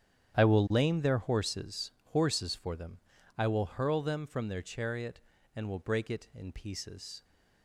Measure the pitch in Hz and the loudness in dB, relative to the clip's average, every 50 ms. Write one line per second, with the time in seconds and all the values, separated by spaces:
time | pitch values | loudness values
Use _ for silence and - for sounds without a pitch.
0 | _ _ _ _ _ _ - - 110 110 110 107 104 98 104 117 139 160 165 165 | _ _ _ _ _ _ 4 6 8 8 8 6 6 6 4 4 4 4 2 2
1 | 143 139 131 120 - - 123 110 98 - - 98 - - - - - - _ _ | 2 2 2 2 2 0 0 0 0 -2 -4 -6 -8 -8 -8 -10 -10 -10 _ _
2 | _ _ - 151 165 151 - - - 87 - - - 90 85 82 82 82 92 - | _ _ 2 2 2 2 0 -2 -4 -4 -6 -6 -6 -6 -6 -6 -8 -12 -14 -18
3 | _ _ _ - _ - _ - 113 113 110 107 104 - - - 131 143 156 156 | _ _ _ -20 _ -14 _ -2 0 2 2 2 0 -2 -2 -4 -2 0 0 0
4 | 143 151 151 151 151 - - 127 117 104 95 92 87 - - - 117 117 117 120 | 0 -2 -4 -4 -6 -6 -6 -6 -4 -4 -4 -6 -6 -8 -8 -6 -4 -4 -4 -6
5 | 120 117 - - _ _ _ _ _ _ _ 113 110 104 98 90 - - 110 113 | -8 -10 -12 -16 _ _ _ _ _ _ _ -8 -6 -4 -6 -6 -2 0 0 0
6 | 110 - 117 107 - _ - 107 98 92 - - - 104 95 - - - 92 95 | 0 -2 -6 -8 -8 _ -16 -12 -12 -12 -12 -10 -10 -10 -8 -8 -10 -12 -14 -14
7 | - - - - _ _ _ _ _ _ _ _ | -14 -14 -16 -16 _ _ _ _ _ _ _ _